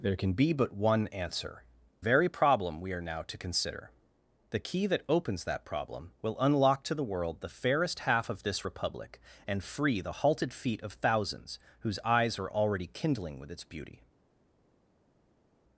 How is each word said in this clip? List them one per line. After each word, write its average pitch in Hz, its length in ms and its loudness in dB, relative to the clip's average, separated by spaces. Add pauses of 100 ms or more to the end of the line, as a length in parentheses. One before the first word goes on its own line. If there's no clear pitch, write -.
There 98 140 2
can 95 180 2
be 139 180 4
but 135 220 2
one 107 360 4
answer. - 540 -6 (380)
Very 143 280 4
problem 101 500 2
we 92 140 -6
are 87 80 -4
now 80 220 -6
to - 120 -10
consider. - 540 -4 (600)
The 107 100 0
key 190 260 -2
that 185 240 0
opens 143 340 2
that - 220 -6
problem 73 460 -8 (100)
will 110 180 -4
unlock 135 440 4
to 160 100 -4
the 147 100 -2
world 87 380 -2
the 87 80 -8
fairest 151 500 0
half 117 300 2
of 101 140 -8
this 98 220 -2
Republic, - 560 -8 (280)
and 101 160 -2
free 139 380 0
the 85 200 -6
halted 147 320 2
feet - 300 -4
of 104 100 -8
thousands 110 640 0 (220)
whose 104 260 -2
eyes 117 320 4
are 95 140 -4
already 101 420 0
kindling 92 460 -2
with 71 100 -14
its 87 140 -12
beauty. - 400 -12 (1700)